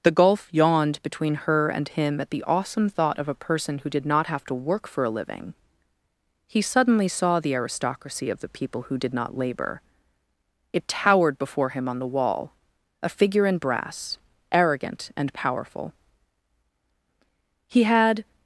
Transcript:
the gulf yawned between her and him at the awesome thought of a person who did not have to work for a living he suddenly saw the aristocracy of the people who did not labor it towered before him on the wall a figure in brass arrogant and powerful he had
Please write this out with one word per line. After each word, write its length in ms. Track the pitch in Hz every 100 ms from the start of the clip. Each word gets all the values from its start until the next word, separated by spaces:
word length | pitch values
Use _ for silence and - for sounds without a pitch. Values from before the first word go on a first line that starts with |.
the 80 | 170
gulf 380 | 156 180 208 -
yawned 480 | 156 160 160 151 147
between 320 | 151 - 156
her 340 | 151 - 156 151
and 180 | - 147
him 320 | - 147 147
at 120 | 147
the 120 | 143
awesome 460 | - 175 196 - 208
thought 300 | - 156 -
of 100 | 147
a 60 |
person 440 | 139 - 160 - 143
who 100 | 147
did 160 | 147
not 220 | 143 151 160
have 160 | 147
to 80 | -
work 340 | 127 135 208 -
for 160 | -
a 80 | 123
living 420 | 110 - 50 - - _ _ _ _ _ _ _ _ _
he 140 | 214
suddenly 460 | 202 254 247 220 190
saw 320 | - 180 175
the 140 | 151
aristocracy 760 | 131 120 - 127 131 143 - -
of 120 | -
the 80 | -
people 340 | - 135 -
who 140 | - 131
did 160 | 131
not 240 | 123 117 -
labor 440 | 127 120 62 - _ _ _ _ _ _ _ _ _
it 140 | 175 -
towered 500 | - 202 196 165 139
before 320 | 135 - 131
him 180 | 135 127
on 120 | 123
the 80 | 127
wall 460 | 135 123 - - _ _ _ _ _
a 60 | 180
figure 360 | - 202 202
in 120 | 196 175
brass 580 | 135 120 - - - - _ _ _
arrogant 600 | 170 175 139 - - -
and 160 | - 139
powerful 600 | - 131 127 - - - _ _ _ _ _ _ _ _ _ _ _ _ _ _ _ _ _ _
he 160 | 247
had 420 | 220 226 220 220 - _